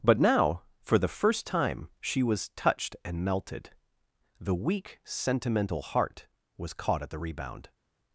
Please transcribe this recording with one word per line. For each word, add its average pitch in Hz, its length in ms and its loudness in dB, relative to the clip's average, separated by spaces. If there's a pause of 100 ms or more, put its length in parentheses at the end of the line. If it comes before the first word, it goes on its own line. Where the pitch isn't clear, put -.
But 110 160 8
now, 131 440 4 (180)
for - 160 4
the 185 100 4
first - 380 0
time, 120 440 -2 (100)
she - 240 -2
was 113 260 0
touched - 460 -2 (100)
and 85 180 -2
melted; - 480 -4 (680)
the 90 160 0
weak 165 480 -4
sentimental 110 800 0
heart - 460 -2 (300)
was - 160 -6
caught 78 300 -2
at 73 60 -10
the 78 100 -8
rebound. 69 520 -8 (460)